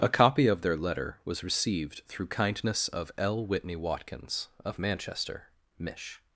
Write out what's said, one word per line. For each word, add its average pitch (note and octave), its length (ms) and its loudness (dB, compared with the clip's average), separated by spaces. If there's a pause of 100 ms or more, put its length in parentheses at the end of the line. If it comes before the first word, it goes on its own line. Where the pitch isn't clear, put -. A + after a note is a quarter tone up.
A G2+ 60 4
copy C#3 380 6
of G2 140 4
their F2 140 2
letter D#2 500 -2
was F2+ 180 -4
received - 640 -2
through - 180 -6
kindness G#2 640 0
of E2+ 320 -4
L. G#2+ 260 0
Whitney F#2 300 -2
Watkins, - 720 -4 (180)
of - 140 -4
Manchester, - 640 -4 (340)
Mich. - 460 -8 (120)